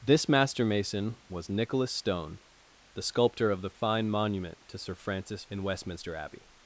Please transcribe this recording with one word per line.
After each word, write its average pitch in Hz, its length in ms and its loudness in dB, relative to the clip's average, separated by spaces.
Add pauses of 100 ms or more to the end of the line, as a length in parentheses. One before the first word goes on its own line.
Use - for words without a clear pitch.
This 151 240 6
master 139 380 4
mason 104 500 0 (140)
was 87 180 -6
Nicholas 117 440 0
Stone, 82 480 -4 (560)
the 95 80 -8
sculptor 120 500 4
of 92 100 -2
the 95 80 -6
fine 110 400 0
monument 104 480 -2 (120)
to 92 80 -12
Sir - 180 -8
Francis 95 540 -6
In 98 140 -6
Westminster 90 520 -6
Abbey. 76 300 -12 (200)